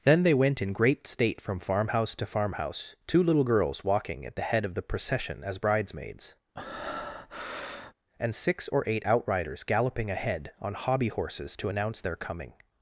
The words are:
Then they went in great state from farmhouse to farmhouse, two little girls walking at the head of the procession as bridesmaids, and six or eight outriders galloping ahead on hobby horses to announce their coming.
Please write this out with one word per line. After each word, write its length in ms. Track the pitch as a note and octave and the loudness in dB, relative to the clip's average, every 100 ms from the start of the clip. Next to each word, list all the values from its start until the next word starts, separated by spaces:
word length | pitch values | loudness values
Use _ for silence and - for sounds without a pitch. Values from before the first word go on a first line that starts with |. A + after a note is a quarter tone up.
Then 200 | - E3 | 6 6
they 100 | F3+ | 6
went 280 | C3+ C3+ C#3 | 6 4 2
in 120 | G2 | -2
great 320 | G2 A#2 C#3+ | 4 4 4
state 340 | - - A2+ - | -4 2 0 0
from 200 | - F#2 | -4 -4
farmhouse 560 | - G2 G#2+ A#2 A2 | 0 2 2 2 0
to 100 | - | -4
farmhouse, 720 | G#2 G#2+ G#2 F2+ D2 - - - | -4 0 -2 -2 -4 -6 -10 -14
two 160 | - E3+ | 2 4
little 220 | E3+ D#3 | 6 4
girls 400 | B2+ A2+ D#2+ C2+ | 6 4 4 0
walking 420 | F#2+ G2+ - C#2 | 0 0 0 -8
at 100 | B1+ | -6
the 60 | - | -6
head 240 | F2+ A2+ | 0 0
of 80 | G#2 | 0
the 80 | F#2 | -4
procession 640 | - G2 - B2+ - D#2 | -4 -2 0 -2 -2 -6
as 160 | F2+ F#2+ | -8 -2
bridesmaids, 760 | G#2+ G#2+ G2+ D2+ A1 - - _ _ - - - - - - - - - - - - - - _ _ _ | 0 2 0 -8 -10 -10 -14 _ _ -14 -12 -10 -8 -8 -10 -14 -14 -14 -10 -10 -10 -12 -16 _ _ _
and 160 | A#2 | -4
six 360 | - - - - | 0 0 -2 -2
or 140 | C#3 - | -2 0
eight 180 | F2+ | -2
outriders 600 | G2 A#2+ - F#2 D#2 - | 2 2 2 -2 -2 -8
galloping 460 | - G#2+ B2+ - G#2+ | 0 2 2 -2 -4
ahead 420 | F#2+ A#2 E2+ C#2+ _ | -2 -2 -4 -8 _
on 140 | G2+ | -8
hobby 340 | G2+ - C3 A#2 | -4 -2 0 0
horses 480 | - D#2+ - C#2+ - | -2 -4 -6 -8 -6
to 120 | G#2 | -4
announce 360 | G2+ G#2+ A2 | -2 -4 -4
their 140 | F#2 E2+ | -6 -6
coming. 360 | - F2 B1+ - _ _ | -8 -8 -10 -16 _ _